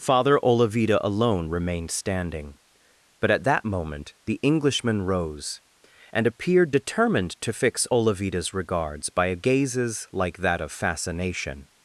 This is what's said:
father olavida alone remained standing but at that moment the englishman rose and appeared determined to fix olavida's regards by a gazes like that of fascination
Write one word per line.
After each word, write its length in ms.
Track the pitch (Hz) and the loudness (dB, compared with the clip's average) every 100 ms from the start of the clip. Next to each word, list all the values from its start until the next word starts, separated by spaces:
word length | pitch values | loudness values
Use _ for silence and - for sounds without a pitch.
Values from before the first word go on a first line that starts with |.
father 380 | - 127 131 143 | 4 4 4 4
olavida 600 | 127 120 117 113 110 101 | 4 4 4 2 4 4
alone 440 | 104 101 120 95 80 | 2 2 2 2 0
remained 440 | 85 87 87 82 | -2 -2 -2 -4
standing 640 | - - 92 87 80 73 71 _ _ _ _ _ _ | -6 -2 -2 -2 -6 -12 -18 _ _ _ _ _ _
but 100 | 107 | 0
at 140 | 101 | 2
that 240 | 98 151 110 | 2 0 -2
moment 480 | 95 80 73 73 _ | -4 -4 -8 -12 _
the 160 | - 110 | -6 -2
englishman 600 | 139 156 143 - 120 107 | 0 2 2 0 -2 0
rose 580 | 92 92 82 73 - - _ _ _ _ - | 0 -2 -2 -8 -12 -14 _ _ _ _ -6
and 160 | - 113 | 0 0
appeared 460 | - - 180 170 | -2 2 4 4
determined 600 | 135 - - 233 143 90 - | 2 -2 0 2 2 -2 -4
to 120 | - | -6
fix 360 | - 123 - - | 0 0 0 0
olavida's 600 | 123 110 95 98 90 85 | 2 2 2 -2 -2 -4
regards 560 | 95 87 90 78 76 - | -6 -2 -4 -4 -6 -4
by 200 | - 90 | 0 0
a 80 | 90 | 0
gazes 720 | 127 135 139 123 120 107 - | 2 2 0 -2 -4 -6 -8
like 240 | 92 90 87 | -2 -2 0
that 240 | 90 85 | 0 0
of 100 | 78 | -4
fascination 1000 | - 95 82 - 85 92 87 78 69 69 _ | -4 -4 -4 -6 -4 -4 -4 -8 -10 -16 _